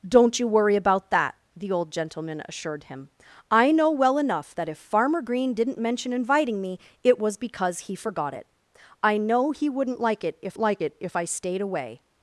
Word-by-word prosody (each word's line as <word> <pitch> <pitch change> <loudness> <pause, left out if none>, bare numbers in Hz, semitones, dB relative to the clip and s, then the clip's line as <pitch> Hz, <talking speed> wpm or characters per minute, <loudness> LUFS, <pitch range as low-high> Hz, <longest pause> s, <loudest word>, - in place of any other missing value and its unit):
"Don't 235 +3 +7
you 240 - +1
worry 215 -2 +5
about 195 -1 +2
that!" - - +3 0.2
the 200 +2 -8
old 175 -4 -2
gentleman 160 -1 -6
assured 155 -2 -8
him. 135 +1 -15 0.4
"I 230 +6 +7
know 315 0 +5
well 270 -2 +4
enough 270 - -2
that 170 -2 -4
if 155 - -9
Farmer 245 - +1
Green 250 +1 -1
didn't 235 +4 -1
mention 240 +2 -2
inviting 250 -3 +1
me 185 -1 -7 0.2
it 250 -1 +6
was 215 -2 -1
because 185 -6 -4
he 195 - -8
forgot 165 -9 -5
it. - - -13 0.6
I 210 0 +5
know 240 +7 +2
he 295 +1 -2
wouldn't 265 -2 -3
like 225 -3 0
it - - -4
if 195 -2 -10
like 215 -2 0
it - - -3
if 180 -1 -8
I 175 -1 0
stayed 180 +2 -3
away." 185 - -6
215 Hz, 200 wpm, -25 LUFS, 180-250 Hz, 0.6 s, Don't